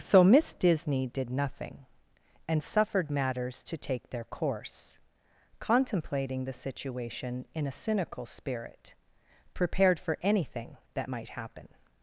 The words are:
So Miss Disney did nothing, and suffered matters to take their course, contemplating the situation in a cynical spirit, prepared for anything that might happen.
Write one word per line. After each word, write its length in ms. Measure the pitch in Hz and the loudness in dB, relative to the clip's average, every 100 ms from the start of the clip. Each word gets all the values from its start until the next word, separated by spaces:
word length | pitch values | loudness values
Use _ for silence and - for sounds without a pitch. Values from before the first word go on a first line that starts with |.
So 220 | - 190 | 8 8
Miss 320 | 180 262 - | 10 8 6
Disney 500 | - 180 160 - 135 | 2 4 4 2 -2
did 240 | 127 135 123 | -2 -4 -4
nothing, 560 | 131 139 - 120 143 131 _ _ _ _ _ - | -2 -4 -6 -12 -12 -20 _ _ _ _ _ -2
and 160 | 160 | -2
suffered 480 | - 220 214 196 151 | 2 0 2 0 0
matters 500 | 143 131 123 123 - | 0 0 -2 -4 -6
to 120 | - 160 | -10 -8
take 320 | - 127 _ | -4 -4 _
their 140 | 120 | -8
course, 720 | 117 - 151 110 - - - - _ _ _ _ _ - | -8 -4 -2 -2 -8 -12 -12 -14 _ _ _ _ _ -14
contemplating 880 | - 240 262 185 - 139 135 131 | 2 2 4 -2 -2 -4 -2 -4
the 80 | 131 | -4
situation 920 | 127 139 - 135 123 117 - 127 123 - | -6 -8 -6 -6 -6 -6 -6 -6 -6 -6
in 140 | 160 143 | -4 -4
a 40 | |
cynical 540 | - - 214 170 - | -4 -2 -2 -2 -8
spirit, 680 | 120 - - 120 120 - - - _ _ _ _ - | -10 -8 -6 -6 -8 -16 -20 -20 _ _ _ _ -12
prepared 460 | - 180 - 190 175 | -2 0 4 4 4
for 180 | - 156 | -2 -2
anything 540 | 190 214 147 - 117 147 _ | 0 0 -2 -8 -12 -18 _
that 160 | - 127 | -8 -6
might 220 | 123 113 | -8 -8
happen. 360 | - 113 - - - _ _ | -10 -10 -14 -20 -20 _ _